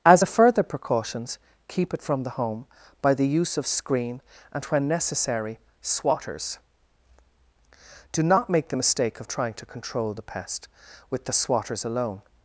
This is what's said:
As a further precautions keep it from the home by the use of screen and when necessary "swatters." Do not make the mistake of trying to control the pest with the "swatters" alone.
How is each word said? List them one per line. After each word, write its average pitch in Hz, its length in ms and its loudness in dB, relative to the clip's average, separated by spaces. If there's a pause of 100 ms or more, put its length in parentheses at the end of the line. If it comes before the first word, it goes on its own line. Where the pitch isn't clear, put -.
As 175 180 10
a 190 60 6
further 226 360 6
precautions 117 760 -4 (280)
keep - 260 -2
it 160 100 -6
from 135 200 -2
the 123 80 -6
home 117 360 -4 (360)
by 139 120 6
the 135 120 2
use 160 320 0
of 139 80 -4
screen 123 560 -4 (300)
and 139 140 -6
when 139 200 0
necessary 120 720 -2 (240)
"swatters." - 760 -2 (1500)
Do 160 100 0
not 190 260 2
make 165 200 0
the - 80 -4
mistake 123 460 0
of 113 80 -12
trying 120 260 -4
to - 120 -14
control 110 480 -6
the 107 80 -10
pest - 460 -10 (420)
with 131 140 -6
the - 80 -4
"swatters" 120 540 -2
alone. 113 360 -4 (240)